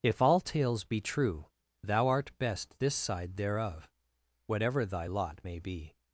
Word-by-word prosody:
If 115 -3 +3
all 160 +8 +8
tales 125 - 0
be 110 +4 -2
true 105 - 0 0.4
thou 110 +5 +3
art 130 +1 +2
best 115 -7 -3
this 140 +2 +2
side 90 -7 -2
thereof, 105 -5 -3 0.6
whatever 115 - +1
thy 90 -4 -5
lot 90 -1 -3
may 85 -3 -9
be." 85 -4 -9
105 Hz, 155 wpm, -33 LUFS, 90-125 Hz, 0.6 s, all